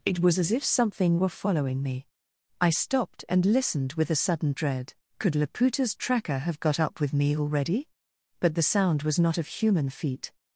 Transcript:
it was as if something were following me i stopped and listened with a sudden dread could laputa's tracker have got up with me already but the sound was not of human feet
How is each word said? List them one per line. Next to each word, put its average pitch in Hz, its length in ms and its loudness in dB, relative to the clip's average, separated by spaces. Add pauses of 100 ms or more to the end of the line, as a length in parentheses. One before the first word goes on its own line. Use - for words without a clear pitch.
it 180 160 0
was 175 200 2
as 175 120 0
if 262 120 0
something 185 560 0
were 185 100 2
following 139 540 -2
me 131 240 -6 (520)
i 175 120 4
stopped - 580 -4
and 185 160 2
listened 196 480 0
with 156 160 -2
a 160 60 0
sudden 156 380 0
dread 131 400 -4 (260)
could 156 160 0
laputa's 240 580 0
tracker 220 460 -2
have 151 200 -4
got 151 200 0
up - 200 -2
with 143 140 0
me 143 240 2
already 151 500 0 (520)
but 160 160 2
the 165 80 2
sound 175 400 2
was 151 160 0
not 170 180 2
of 165 80 -2
human 175 440 0
feet - 420 -6 (240)